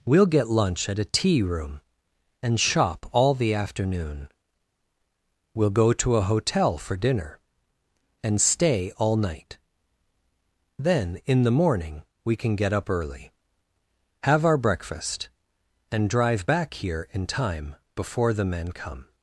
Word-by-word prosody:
We'll 170 +12 +7
get 150 - +3
lunch 110 -5 0
at 100 - -4
a 105 - -1
tea 175 - +3
room, 80 -5 -6 0.6
and 115 -2 0
shop 100 - +2
all 135 +4 +4
the 115 -4 0
afternoon. 90 -8 -5 1.2
We'll 105 -2 +1
go 115 +3 +4
to 120 0 +1
a 110 - +3
hotel 110 - +1
for 95 - -6
dinner, 95 - -2 0.8
and 105 -2 +1
stay 120 - +3
all 110 0 +1
night. 100 -8 -5 1.2
Then 135 - 0
in 130 -2 +4
the 115 - +3
morning 105 - +1 0.2
we 115 0 +1
can 110 -1 -2
get 105 0 -1
up 100 -1 -2
early, 80 -7 -5 0.9
have 155 +3 +4
our 160 -2 +5
breakfast, 110 - -3 0.6
and 105 -2 0
drive 120 -4 +1
back 165 +1 0
here 85 -4 -6
in 95 -2 -5
time 85 - -4 0.2
before 115 -1 -1
the 105 -2 -2
men 85 -1 -5
come. 65 -6 -13
105 Hz, 140 wpm, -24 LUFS, 90-125 Hz, 1.2 s, We'll